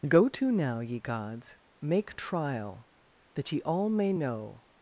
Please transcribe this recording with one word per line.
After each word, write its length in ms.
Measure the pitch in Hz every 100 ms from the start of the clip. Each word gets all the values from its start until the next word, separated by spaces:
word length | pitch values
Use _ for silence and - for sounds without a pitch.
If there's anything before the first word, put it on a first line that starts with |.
| 147
Go 220 | 165 247
to 220 | - 262
now, 280 | 220 139 117
ye 200 | 117 120
gods, 600 | - 117 107 113 - - _ _
make 340 | 147 180 208 -
trial 720 | - 175 143 123 104 101 - _ _ _ _
that 180 | - -
ye 80 | 147 -
all 240 | 170 214
may 240 | 214 196
know. 500 | 180 139 113 107 110 _ _